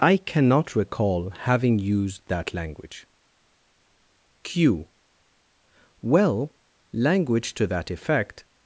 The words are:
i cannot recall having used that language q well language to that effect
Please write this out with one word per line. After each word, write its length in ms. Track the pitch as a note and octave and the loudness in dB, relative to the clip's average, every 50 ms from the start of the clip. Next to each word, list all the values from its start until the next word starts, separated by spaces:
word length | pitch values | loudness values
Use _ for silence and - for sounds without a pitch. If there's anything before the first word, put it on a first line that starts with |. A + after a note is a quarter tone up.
| C3+ | 6
i 140 | E3 G3 | 4 4
cannot 580 | F#3+ - - - D#3 C#3 B2 B2+ D3 D#3 - - | 2 0 -2 2 4 4 6 4 4 2 0 -2
recall 560 | A2+ G2 - - - G#2+ G2+ F#2 F2 F2 F#2+ G2+ - | -2 -2 -2 -2 0 0 2 2 0 -2 -6 -10 -6
having 360 | - B2+ B2 A#2+ B2 B2 A#2 | -2 0 0 2 2 2 2
used 500 | G#2 G2 G2 G#2 G2+ G2 F#2+ F#2 - _ | 2 0 0 0 0 0 -2 -6 -10 _
that 280 | - F#2 F2 E2 - - | -6 -6 -6 -6 -6 -8
language 500 | F2+ E2 D#2+ D2+ - - - - - - _ _ _ _ _ _ _ _ _ _ _ _ _ _ _ _ _ _ _ _ _ _ _ _ _ _ _ | -8 -8 -8 -10 -14 -16 -18 -20 -20 -20 _ _ _ _ _ _ _ _ _ _ _ _ _ _ _ _ _ _ _ _ _ _ _ _ _ _ _
q 460 | _ - - F3 E3+ C#3 G2 D#2+ D#2 _ _ _ _ _ _ _ _ _ _ _ _ _ _ _ _ _ _ _ _ _ _ _ | _ -6 0 2 4 4 2 0 -6 _ _ _ _ _ _ _ _ _ _ _ _ _ _ _ _ _ _ _ _ _ _ _
well 500 | - A2+ C3+ F3 G3 E3+ G#2 G#2 C#3 D3+ _ _ _ _ _ _ _ _ | -2 0 2 2 2 2 0 -2 -4 -6 _ _ _ _ _ _ _ _
language 640 | - A2+ A#2+ C#3+ F#3 G3 E3+ B2+ A#2 A#2 A#2+ - - | -4 -2 0 2 2 0 0 0 0 0 0 -4 -4
to 140 | - A2+ | -2 -2
that 240 | F2+ F#2 F2 E2 - | -2 -2 -6 -6 -6
effect 520 | F2+ D#2 - - D#3 B2 G2+ - - - - _ _ _ _ | -10 -8 -4 -2 -2 -2 -2 -4 -10 -20 -20 _ _ _ _